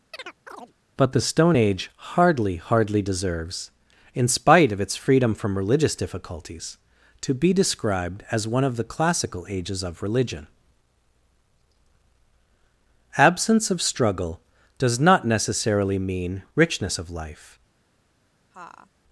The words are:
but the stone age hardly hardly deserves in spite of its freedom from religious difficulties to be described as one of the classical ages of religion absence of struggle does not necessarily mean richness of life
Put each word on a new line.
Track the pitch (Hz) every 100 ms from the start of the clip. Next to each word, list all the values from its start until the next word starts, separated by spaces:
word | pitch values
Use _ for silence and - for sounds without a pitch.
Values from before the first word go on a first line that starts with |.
| _ 605 359 _ - - 240 _ _ -
but | 131
the | 123
stone | - - 165
age | 139 107 92 -
hardly | _ - - 180 143 101 85
hardly | - 113 104 104
deserves | 98 92 95 85 82 - - _ _ _ _
in | - 123
spite | - - 170 139
of | 98
its | 98
freedom | - - 135 123
from | 101 98 98
religious | 98 147 139
difficulties | - 95 95 - 82 - 82 - - _ _ _ _
to | -
be | 127 170
described | 190 185 - 113 95 87 98 -
as | 113 107
one | 123
of | 139
the | 117
classical | 113 - 160 170 - 90 87
ages | 95 87 95
of | 92 85
religion | 101 123 120 78 76 _ _ _ _ _ _ _ _ _ _ _ _ _ _ _ _ _ _ _ _ _ _ _ _ _ _ -
absence | 147 180 - 226 220
of | 180
struggle | - - 113 92 85 80 _ _ _ _
does | 127 120
not | 165 190
necessarily | 117 110 - 104 113 104 98 98
mean | 95 92 90 95 -
richness | - 165 - 98 -
of | 85
life | 85 80 76 - _ _ _ _ _ _ _ _ _ _ 185 175 - _ _ _